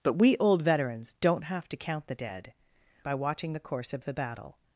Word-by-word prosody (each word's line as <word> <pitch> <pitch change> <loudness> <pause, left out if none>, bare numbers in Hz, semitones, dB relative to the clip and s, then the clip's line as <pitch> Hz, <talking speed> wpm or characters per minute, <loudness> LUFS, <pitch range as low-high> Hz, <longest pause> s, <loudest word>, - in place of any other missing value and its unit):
But - - +3
we 240 +5 +8
old 195 -5 +5
veterans 125 -8 +1
don't 175 -1 +4
have 175 +1 -6
to - - -6
count 155 -2 -5
the 130 - -6
dead, 110 -7 -9 0.5
by 140 - -3
watching 150 +4 -2
the 155 - -6
course 125 -2 -5
of 135 -2 -7
the 140 - -5
battle." 120 -6 -7
145 Hz, 215 wpm, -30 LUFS, 125-165 Hz, 0.5 s, we